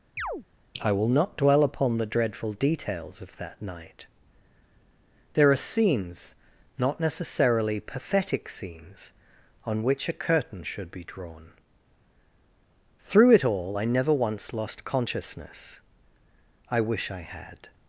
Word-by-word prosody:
I 105 - +2
will 105 +3 +1
not 145 +9 +2
dwell 140 0 +6
upon 130 -4 0
the 115 - -1
dreadful 110 -1 -2
details 105 - -3
of - - -15
that - - -11
night. 85 -5 -10 1.3
There 145 -2 +7
are 140 - +5
scenes, 130 - 0 0.4
not 130 +5 -1
necessarily 115 -9 +1
pathetic 190 - -2
scenes, 85 -5 -10 0.5
on 110 0 -2
which 135 +6 0
a - - 0
curtain 130 - -1
should 95 +2 -7
be 90 -2 -12
drawn. 80 -4 -14 1.5
Through 235 +4 +7
it 220 - +8
all 95 0 -1
I 105 - -1
never 130 +6 +2
once 110 -7 -1
lost 110 -1 -6
consciousness. 125 -4 -5 0.9
I 120 -1 +2
wish 110 -3 -2
I 95 -2 -8
had. 80 - -14
115 Hz, 125 wpm, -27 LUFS, 100-140 Hz, 1.5 s, it